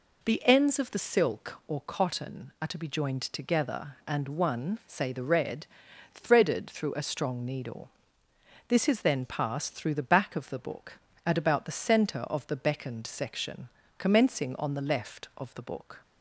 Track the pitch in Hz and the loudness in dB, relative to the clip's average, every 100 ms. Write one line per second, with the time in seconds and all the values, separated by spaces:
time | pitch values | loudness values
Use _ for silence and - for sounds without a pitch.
0 | _ _ - 220 - 262 285 269 254 202 | _ _ -2 2 6 6 6 0 -4 -4
1 | - - 147 107 - - - 147 - - | -2 2 2 0 -10 -16 -6 -6 -6 -2
2 | 180 - 143 139 135 _ 156 156 156 156 | -2 -2 -8 -12 -14 _ -8 -6 -6 -4
3 | 139 131 - - 131 165 127 - 143 131 | -2 -2 -6 -8 0 0 0 -4 -8 -14
4 | - 147 135 151 170 120 143 220 _ - | -4 -4 -4 0 0 0 -4 -6 _ -4
5 | 131 127 127 165 127 143 - - - - | -4 -4 0 0 0 -8 -12 -20 -20 -20
6 | - - - 240 180 98 - - 151 143 | -20 -20 6 6 6 0 -4 -6 -4 -4
7 | - - 135 123 120 131 123 - - _ | -6 -4 -4 -2 -6 -6 -8 -10 -16 _
8 | _ _ _ _ _ - _ 240 - 240 | _ _ _ _ _ -20 _ 4 4 2
9 | 170 135 127 - 120 127 - - 160 147 | 2 2 -4 -2 -2 -2 -6 -4 -2 -2
10 | 127 180 196 - - 131 - - - - | 6 6 6 -6 -6 -8 -8 -10 -12 -20
11 | _ _ 175 165 156 147 - - - 220 | _ _ 0 2 2 2 -2 -8 2 4
12 | 214 120 - 143 - 143 151 147 135 113 | 4 -2 -4 -6 -4 -2 -2 -2 -8 -8
13 | 113 - 127 - - - 127 _ _ _ | -10 -6 -6 -6 -8 -10 -14 _ _ _
14 | 190 214 254 - 131 - 147 139 139 135 | 4 6 6 2 -4 -2 -4 -4 -2 -2
15 | - - - - 127 - 120 - - - | -2 -14 -18 -12 -10 -10 -10 -10 -10 -20
16 | _ _ | _ _